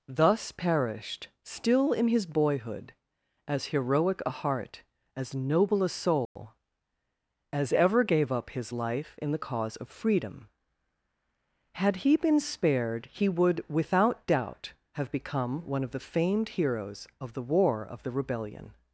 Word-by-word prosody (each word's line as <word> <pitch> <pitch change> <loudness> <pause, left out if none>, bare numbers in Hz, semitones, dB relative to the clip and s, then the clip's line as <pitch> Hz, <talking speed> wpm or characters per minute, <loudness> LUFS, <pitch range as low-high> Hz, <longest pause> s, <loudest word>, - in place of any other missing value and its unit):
Thus 160 - +3
perished, 150 - -2 0.2
still 260 +5 +2
in 235 - +2
his 230 -3 +2
boyhood, 145 - -1 0.5
as 145 -2 -2
heroic 145 +7 +1
a - - 0
heart, 135 - -4 0.3
as 130 0 -7
noble 175 +10 +2
a 185 - +2
soul, 130 -11 -2 1.0
as 145 -2 -1
ever 225 +8 +6
gave 155 - +2
up 120 -2 -3
his 120 -2 -7
life 120 +5 -4
in 150 -1 -2
the 155 - -2
cause 110 -3 -4
of 125 - -12
freedom. 165 - -2 1.2
Had 195 +1 +1
he 280 +9 +5
been 315 -2 +4
spared 130 - -1
he 200 - +1
would 180 -2 +2
without 185 +9 +2
doubt - - -1 0.2
have 145 -5 -5
become 140 +2 -3
one 135 -1 -2
of 125 - -6
the 135 - -5
famed 190 - 0
heroes 110 - -3
of 130 -4 -10
the 130 - -6
war 145 - +2
of 120 +4 -14
the 130 - -5
rebellion. 125 -5 -5
145 Hz, 145 wpm, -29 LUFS, 125-185 Hz, 1.2 s, ever